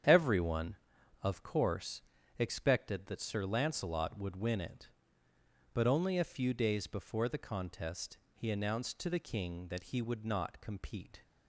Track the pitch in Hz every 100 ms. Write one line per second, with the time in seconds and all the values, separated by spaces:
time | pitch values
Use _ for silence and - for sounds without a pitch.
0 | - 175 151 98 85 80 82 - _ _
1 | _ - 98 95 - 160 110 90 - -
2 | _ _ _ - 117 - - 127 - 95
3 | 98 98 - 110 98 110 151 - 87 80
4 | 80 98 98 92 113 110 85 98 - _
5 | _ _ _ _ _ _ _ 120 117 147
6 | 190 180 165 - 127 120 110 104 - 101
7 | - 110 120 147 - 101 90 - 82 85
8 | - - _ _ 113 101 104 113 127 -
9 | 175 170 - 110 90 87 90 87 - 127
10 | 117 117 110 101 85 - - 101 - 101
11 | - - _ _